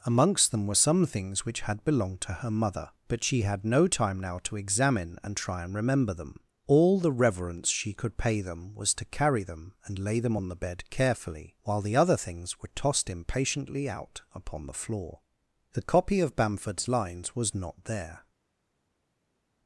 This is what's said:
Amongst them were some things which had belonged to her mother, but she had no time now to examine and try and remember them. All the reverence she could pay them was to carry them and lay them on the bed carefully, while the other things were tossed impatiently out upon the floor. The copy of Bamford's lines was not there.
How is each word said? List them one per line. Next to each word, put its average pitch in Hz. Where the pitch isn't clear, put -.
Amongst 135
them 107
were 101
some 165
things 98
which -
had 104
belonged 98
to -
her 117
mother, 110
but 120
she 120
had 98
no 127
time 98
now 90
to -
examine 101
and 101
try 90
and 92
remember 117
them. 78
All 170
the 170
reverence 90
she -
could -
pay 110
them 90
was 104
to -
carry 139
them 85
and 98
lay 104
them 117
on 98
the 90
bed 90
carefully, 110
while 104
the 104
other 170
things 87
were -
tossed -
impatiently 135
out -
upon 76
the 69
floor. 101
The -
copy 185
of 147
Bamford's 104
lines 90
was 120
not 90
there. 90